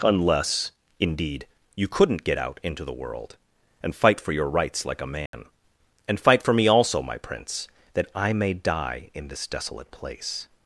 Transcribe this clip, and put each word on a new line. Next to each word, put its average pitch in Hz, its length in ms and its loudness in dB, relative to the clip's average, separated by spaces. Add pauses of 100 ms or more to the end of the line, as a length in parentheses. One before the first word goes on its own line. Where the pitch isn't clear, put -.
"Unless, 87 680 2 (280)
indeed, 78 460 -2 (300)
you 98 120 -2
couldn't 135 360 2
get 71 160 0
out 65 260 -6
into 82 220 -6
the 65 80 -8
world, 60 440 -10 (460)
and 85 120 -4
fight 107 260 4
for - 120 -4
your 73 160 0
rights 76 360 -2
like 67 160 -6
a 65 60 -6
man. 69 380 -10 (600)
And 104 120 0
fight 127 240 6
for 120 120 4
me 113 140 6
also, 110 340 4
my 60 160 -8
Prince, - 500 -10 (260)
that 90 200 0
I 101 180 -2
may 101 220 0
die 76 600 -4
in 73 140 -10
this 67 180 -10
desolate - 460 -10
place." - 580 -10 (160)